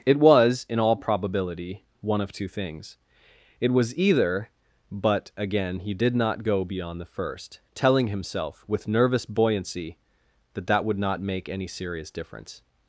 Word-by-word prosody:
It 135 +2 +5
was, 125 -5 +8
in 115 -1 -1
all 110 0 +4
probability, 95 -3 -3 0.2
one 105 0 0
of 100 0 -5
two 100 - -7
things, 85 - -9 0.6
it 125 - +2
was 125 -1 +2
either 110 - +2 0.4
but 100 0 0
again 95 -2 -2
he 105 +3 -6
did 120 +5 +1
not 115 -1 0
go 100 -4 +1
beyond 85 -2 -7
the 85 - -10
first, - - -9
telling 130 -2 +4
himself 100 -4 -6
with - - -4
nervous 120 +2 +3
buoyancy 95 -7 -1 0.6
that 100 -3 -8
that 105 0 +3
would 110 -2 -1
not 95 -2 -2
make 95 -2 -5
any 95 -1 -6
serious 85 -3 -8
difference. - - -12
100 Hz, 160 wpm, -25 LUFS, 95-115 Hz, 0.6 s, was